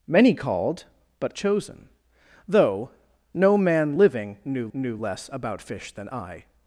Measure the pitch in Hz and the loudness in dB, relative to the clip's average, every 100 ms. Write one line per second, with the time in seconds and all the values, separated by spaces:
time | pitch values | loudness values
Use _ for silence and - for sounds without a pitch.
0 | - 170 247 160 123 90 107 175 - _ | 2 6 6 4 -2 -2 -2 -4 -12 _
1 | _ _ 135 - 202 208 - - - _ | _ _ -8 -4 -2 -2 -4 -18 -20 _
2 | _ _ _ _ - 202 135 98 127 _ | _ _ _ _ 0 4 4 2 -8 _
3 | _ _ _ 170 190 208 185 160 151 147 | _ _ _ 2 4 4 2 2 0 4
4 | 202 120 104 101 143 131 113 135 131 110 | 2 2 -10 -10 -6 -6 -6 -6 -6 -6
5 | 110 95 - 135 117 95 - 101 - - | -6 -8 -10 -10 -8 -10 -10 -12 -12 -16
6 | 104 127 90 82 _ _ | -12 -12 -12 -16 _ _